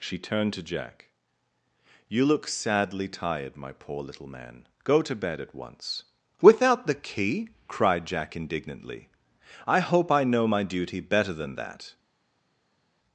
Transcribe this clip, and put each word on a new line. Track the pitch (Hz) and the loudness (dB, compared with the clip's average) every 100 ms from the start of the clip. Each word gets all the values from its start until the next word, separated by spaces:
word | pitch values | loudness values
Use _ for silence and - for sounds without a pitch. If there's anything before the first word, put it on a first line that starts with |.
She | - 90 | -8 -10
turned | - 107 107 | -2 0 0
to | 95 | -2
Jack. | 78 82 60 _ - _ _ _ _ _ _ _ _ _ _ | -6 -6 -8 _ -20 _ _ _ _ _ _ _ _ _ _
"You | 110 | 0
look | 139 151 - | 4 2 0
sadly | - 113 104 101 98 98 | -6 0 2 2 -2 -6
tired, | - 87 78 67 | -4 -4 -4 -6
my | 71 67 | -12 -14
poor | - - 73 | -14 -10 -10
little | 69 69 | -10 -12
man. | 69 64 60 60 - _ | -16 -14 -16 -20 -20 _
Go | - 151 | 2 2
to | 156 | 2
bed | 117 95 76 | -4 -4 -6
at | 69 | -10
once." | 65 62 - - - _ _ _ _ | -12 -16 -14 -14 -14 _ _ _ _
"Without | 190 220 254 240 156 | 8 10 2 2 0
the | |
key?" | 143 - - 98 175 226 _ - | -4 -6 -4 -2 -2 -6 _ -16
cried | - 104 87 82 | 2 4 4 -2
Jack | 87 76 | -6 -6
indignantly. | 85 80 80 - 69 62 113 - _ _ _ - - - | -8 -6 -6 -6 -14 -14 -16 -16 _ _ _ -20 -12 0
"I | 170 | 0
hope | 175 175 170 | 4 2 4
I | 143 | 2
know | 131 120 113 | 4 2 2
my | 101 | 2
duty | 95 90 87 95 | 0 -4 -4 -6
better | 80 104 98 | 0 2 2
than | 78 71 | -4 -8
that." | 62 55 - - _ _ _ _ _ _ _ _ _ _ _ _ | -8 -12 -14 -20 _ _ _ _ _ _ _ _ _ _ _ _